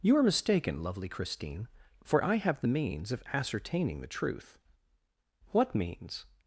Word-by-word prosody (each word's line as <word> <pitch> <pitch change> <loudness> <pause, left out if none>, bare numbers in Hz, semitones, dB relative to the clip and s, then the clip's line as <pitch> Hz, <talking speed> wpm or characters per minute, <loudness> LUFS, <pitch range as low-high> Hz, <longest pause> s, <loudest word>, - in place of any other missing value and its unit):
"You 235 +9 +7
are 295 - +7
mistaken, 185 - +3
lovely 95 +2 -5
Christine, 85 +5 -6 0.4
for 150 -1 +4
I 210 +3 +3
have 175 -9 0
the - - +1
means 120 - 0
of 125 - -3
ascertaining 140 - -2
the 65 - -10
truth." - - -5 0.9
"What - - +3
means?" 85 0 -4
130 Hz, 150 wpm, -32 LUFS, -, 0.9 s, You